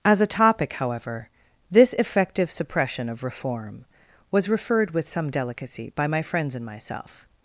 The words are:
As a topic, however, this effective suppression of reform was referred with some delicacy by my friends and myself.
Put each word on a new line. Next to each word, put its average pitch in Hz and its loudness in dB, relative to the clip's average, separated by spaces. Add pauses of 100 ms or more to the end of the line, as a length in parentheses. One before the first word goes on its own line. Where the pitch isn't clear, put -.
As 208 4
a 208 4
topic, 220 2
however, 117 -6 (420)
this 240 8
effective 190 0
suppression 135 -2
of 117 -8
reform 120 -6 (440)
was 196 2
referred 220 0
with 160 -2
some 156 -2
delicacy 123 -6
by 147 0
my 156 0
friends 151 -4
and 117 -8
myself. - -10 (200)